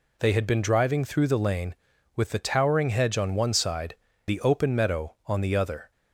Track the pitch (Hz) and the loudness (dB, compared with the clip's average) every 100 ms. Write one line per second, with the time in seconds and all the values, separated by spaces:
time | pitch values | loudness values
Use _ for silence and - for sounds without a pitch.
0 | _ _ 113 107 107 113 104 110 127 147 | _ _ 2 2 0 0 2 2 2 0
1 | 139 - 143 127 104 90 90 - _ _ | -2 0 2 2 2 0 -4 -10 _ _
2 | _ - 113 104 - 131 139 156 147 113 | _ -4 -2 -2 -2 0 2 2 0 0
3 | 123 107 98 98 120 113 98 82 82 - | 0 0 -2 0 0 0 -2 -4 -8 -12
4 | _ _ - 104 127 143 143 120 107 82 | _ _ -6 0 0 2 0 2 0 0
5 | 78 _ - 101 98 98 92 78 - _ | -6 _ -4 -2 0 0 -2 -6 -14 _
6 | _ | _